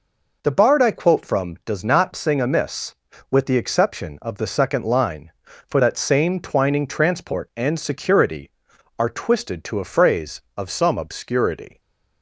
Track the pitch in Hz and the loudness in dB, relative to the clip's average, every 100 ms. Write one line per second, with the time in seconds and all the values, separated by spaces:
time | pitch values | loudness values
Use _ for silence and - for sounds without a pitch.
0 | _ _ _ _ 147 139 226 294 240 - | _ _ _ _ -2 4 4 6 2 4
1 | 175 160 - 104 90 82 - 98 104 147 | 4 4 2 -2 -2 -8 -6 -4 2 2
2 | 180 - 165 147 123 151 76 - - _ | 2 -2 -2 0 0 0 -2 -8 -12 _
3 | _ - _ 135 135 127 104 - 202 - | _ -20 _ 0 2 0 0 2 2 0
4 | 82 71 117 104 107 - 131 131 107 123 | -10 -8 -10 -6 -4 0 0 0 0 0
5 | 107 78 82 _ _ - _ 139 123 - | 0 -4 -14 _ _ -20 _ 2 2 0
6 | - 139 165 185 - 139 139 143 139 - | 0 2 2 -2 -2 0 2 0 -2 0
7 | 160 175 - 92 78 - 127 160 - 135 | 0 0 -6 -8 -6 -4 -4 -2 -6 -6
8 | - 190 120 78 71 _ _ _ _ - | 2 2 2 -2 -14 _ _ _ _ -4
9 | 117 - - 233 - 87 - 104 90 - | -4 -2 -2 -2 -2 -8 -6 -6 -2 2
10 | 175 95 78 - _ - 95 - 175 101 | 4 2 -6 -14 _ -10 -8 -2 0 0
11 | 76 - - 123 104 78 - _ _ _ | -8 -12 -4 0 0 -2 -12 _ _ _
12 | _ _ | _ _